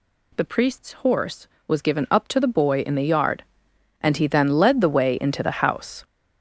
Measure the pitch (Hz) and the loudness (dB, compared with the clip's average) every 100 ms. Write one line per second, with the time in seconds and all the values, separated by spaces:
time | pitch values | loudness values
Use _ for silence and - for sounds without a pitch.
0 | _ _ _ - - - 254 - - - | _ _ _ -6 -4 0 0 -2 -20 -4
1 | 262 170 - - - _ - 151 - 147 | -2 0 -4 -10 -20 _ -4 -2 0 -2
2 | 139 214 _ 269 262 196 143 139 120 143 | 2 0 _ -2 0 2 0 0 -2 -2
3 | 143 160 135 - - _ _ _ _ _ | 0 0 0 -4 -12 _ _ _ _ _
4 | 151 147 147 151 143 147 202 277 175 143 | -2 0 0 2 2 4 2 4 2 2
5 | 131 123 143 135 143 - 139 - - - | 0 0 -2 -2 -6 -2 -2 -2 -12 -20
6 | - _ _ _ | -20 _ _ _